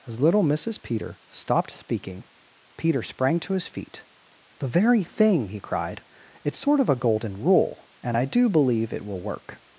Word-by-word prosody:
As 115 0 -4
little 170 +9 +5
Missus 155 +7 +1
Peter 115 -2 -6
stopped - - 0
speaking, 95 -1 -7 0.5
Peter 160 -7 0
sprang 135 +6 0
to 195 - -4
his 185 -2 -1
feet. - - -11 0.5
"The 135 - -4
very 210 - +4
thing!" 175 - +2
he 105 +1 -8
cried. - - -5 0.4
"It's 145 - -1
sort 290 0 +3
of 270 - +2
a - - +5
Golden 110 -5 -1
Rule, - - +2
and 120 -1 -2
I 120 - +2
do 245 - +3
believe 125 - +2
it - - -6
will 100 -3 -7
work." - - -9
135 Hz, 180 wpm, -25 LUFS, 115-190 Hz, 0.5 s, little